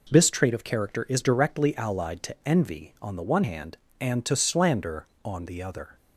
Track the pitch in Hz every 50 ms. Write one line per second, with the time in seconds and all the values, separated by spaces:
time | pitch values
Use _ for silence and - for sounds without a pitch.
0 | _ - 131 160 170 - - - 151 123 113 113 - - - 110 101 98 - 117
1 | 113 - 131 127 - 135 123 123 143 151 - 151 147 143 151 - 113 110 98 92
2 | 85 82 87 - - - - _ _ 143 160 180 147 - 80 76 80 - _ _
3 | - 107 98 90 82 101 151 202 190 113 82 78 76 80 - _ _ _ _ _
4 | 135 127 123 123 117 - 143 - - - - 165 180 180 139 104 - 85 80 78
5 | - _ _ _ _ 107 95 87 87 82 90 87 90 92 87 - 73 - - _
6 | _ _ _